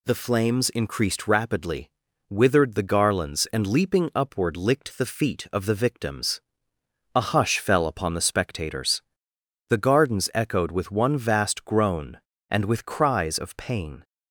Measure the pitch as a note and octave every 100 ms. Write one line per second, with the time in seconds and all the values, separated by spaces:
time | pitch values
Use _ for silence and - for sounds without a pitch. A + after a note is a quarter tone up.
0 | - A#2+ - A#2+ A2+ B2 B2 A#2+ A2 -
1 | G2+ - - G#2 A2+ G2 E2 C#2+ - _
2 | _ _ _ G2+ B2+ D3 C3+ A2 G2 G#2
3 | G#2 G2 D2+ D2 - A2 G2 B2+ F#3+ F#3+
4 | E3 - C#3 - F2 E2 G2 C3+ - -
5 | B2+ - D3 - - G#2 G2 G2+ A#2+ _
6 | D#2 C2+ - - _ _ _ _ _ _
7 | _ B2 A2+ D#3 A#2 - - F#2 D#2+ -
8 | F2+ E2+ - - F2+ - D#2+ D2 - -
9 | _ _ _ _ _ _ _ A#2 C3 C#3+
10 | D3 G#2 - A2+ G#2+ G2 E2 F2 F2 G2+
11 | B2 D3 A#2 G#2+ G#2 - - G#2+ G#2 E2+
12 | C2+ - _ _ _ G#2 G2+ A#2 - -
13 | D3 A#2 D#2+ - - - - A#2 D#2 C#2
14 | _ _ _